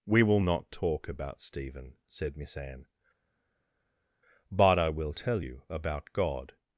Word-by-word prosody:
'We 110 +2 +7
will 105 -1 +6
not 90 -4 +1
talk - - -2
about 70 -1 -8
Stephen,' 65 -1 -8
said 70 0 -4
Miss 75 - -5
Anne; 65 -2 -10 1.7
'but 95 -2 +8
I 80 -2 +3
will 75 -1 -4
tell - - -1
you 65 +1 -9
about 80 -2 -5
God. 65 +1 -2
75 Hz, 140 wpm, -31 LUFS, 70-90 Hz, 1.7 s, but